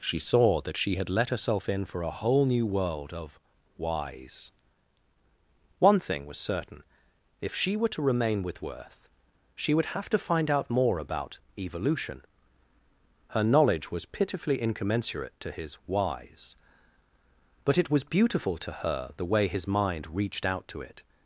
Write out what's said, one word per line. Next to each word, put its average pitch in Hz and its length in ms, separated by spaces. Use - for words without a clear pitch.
She - 160
saw 104 440
that 78 140
she 98 200
had 87 140
let 107 200
herself 113 400
in 98 160
for 90 160
a 82 80
whole 135 380
new 120 180
world 87 480
of 82 260
whys. 73 720
One 196 220
thing 71 260
was 73 140
certain: 82 440
if - 140
she 202 240
were 220 160
to - 80
remain 120 400
with 90 220
Worth 62 440
she - 200
would 160 120
have - 220
to 214 80
find 160 320
out 143 220
more 120 260
about 73 400
evolution. 92 680
Her 107 160
knowledge 110 480
was 87 180
pitifully 170 500
incommensurate 107 840
to 80 100
his 80 240
whys. 87 720
But 139 140
it 170 140
was 143 240
beautiful 170 420
to - 140
her 69 460
the 90 80
way 104 220
his 90 200
mind 95 400
reached 95 400
out 95 220
to 76 120
it. - 220